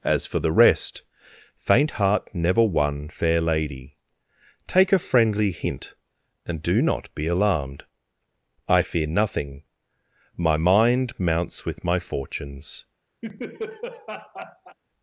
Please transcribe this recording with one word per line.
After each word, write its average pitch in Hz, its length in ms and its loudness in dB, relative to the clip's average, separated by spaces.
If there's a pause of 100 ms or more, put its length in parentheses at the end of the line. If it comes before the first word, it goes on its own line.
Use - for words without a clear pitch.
As 76 220 0
for - 140 -4
the 78 120 0
rest, 98 520 4 (540)
faint 127 340 2
heart 101 420 0
never 92 300 2
won 73 440 0
fair 82 320 0
lady; 78 600 -4 (680)
take 190 260 2
a 190 60 4
friendly 110 540 2
hint, - 420 -6 (500)
and 80 200 -6
do 95 180 2
not 95 320 -2
be 76 140 -4
alarmed.' 82 580 0 (840)
'I 90 140 4
fear 80 280 0
nothing. 76 580 -2 (720)
My 80 180 2
mind 113 640 2
mounts 85 460 0
with - 180 -6
my 87 160 0
fortunes. 69 880 -8 (2250)